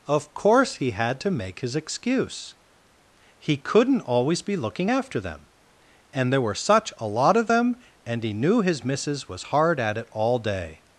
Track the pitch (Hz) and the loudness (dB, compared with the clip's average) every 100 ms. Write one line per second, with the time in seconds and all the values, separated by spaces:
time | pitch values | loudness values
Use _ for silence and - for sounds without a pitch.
0 | - 147 - - 202 240 262 - 131 98 | 0 -2 -2 0 4 6 4 0 -4 0
1 | 117 131 202 156 92 - 123 143 156 - | -2 -2 -2 -2 -4 -6 -4 -4 -6 -6
2 | 240 254 156 - - - _ _ _ _ | -2 -2 -2 -8 -16 -20 _ _ _ _
3 | _ _ _ _ - 143 - 208 247 247 | _ _ _ _ -4 -4 4 4 6 2
4 | - 123 131 175 - 196 110 - 185 262 | 2 2 2 -2 -2 -2 -2 -2 0 -2
5 | - 131 92 76 - _ _ _ _ _ | -2 -6 -6 -12 -18 _ _ _ _ _
6 | _ 131 127 135 113 98 - 214 - - | _ -2 0 2 0 -2 2 2 2 -8
7 | 110 107 147 220 220 233 240 240 - _ | -4 2 4 4 2 2 0 -4 -12 _
8 | 120 117 110 104 147 240 185 151 117 139 | -8 -4 -4 -2 2 2 2 -2 -4 -4
9 | - 143 - 92 - 143 160 151 110 107 | -4 -6 -8 -14 -2 0 2 0 -2 -4
10 | - 110 110 123 110 95 82 78 _ | -8 -2 0 0 -2 -4 -8 -14 _